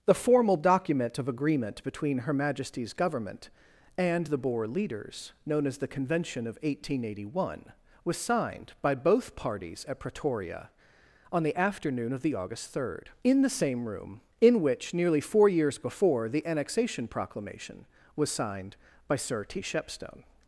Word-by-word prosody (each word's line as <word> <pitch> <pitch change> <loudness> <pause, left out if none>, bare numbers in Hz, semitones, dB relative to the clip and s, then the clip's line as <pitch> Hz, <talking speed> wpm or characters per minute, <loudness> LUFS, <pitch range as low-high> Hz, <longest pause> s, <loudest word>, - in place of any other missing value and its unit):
The 195 - +9
formal 240 -5 +6
document 160 -11 +3
of 140 - -4
agreement 140 -4 -1
between 140 0 -2
Her 150 +4 -2
Majesty's 135 -4 -2
Government 155 - -3 0.4
and 175 -2 +1
the 150 -2 -1
Boer 120 -4 -1
leaders, 195 - -5
known 150 -1 +1
as 135 0 -4
the 135 - -4
Convention 140 -2 -2
of 115 - -8
eighteen 140 -3 -2
eighty 105 -2 -4
one, - - -10 0.3
was 170 -1 -1
signed 225 +6 -2
by 140 -1 +3
both 175 - +3
parties 90 -5 -7
at - - -6
Pretoria - - -5 0.6
on 175 -2 +2
the 150 - +1
afternoon 150 - 0
of 135 - -6
the 160 - +1
August - - -6
third, 460 -1 -6 0.2
in 265 +2 +7
the 270 - +5
same 120 - -1
room 100 +1 -11 0.2
in 230 0 +9
which, 240 - 0
nearly 175 -3 +3
four 210 +6 +6
years 155 -8 +2
before, 125 - +1
the 155 +6 -2
Annexation 160 - -1
Proclamation - - -8 0.3
was - - +1
signed 100 -1 -5 0.3
by - - +3
Sir - - -3
T. - - -8
Shepstone. - - -6
150 Hz, 160 wpm, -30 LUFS, 125-180 Hz, 0.6 s, The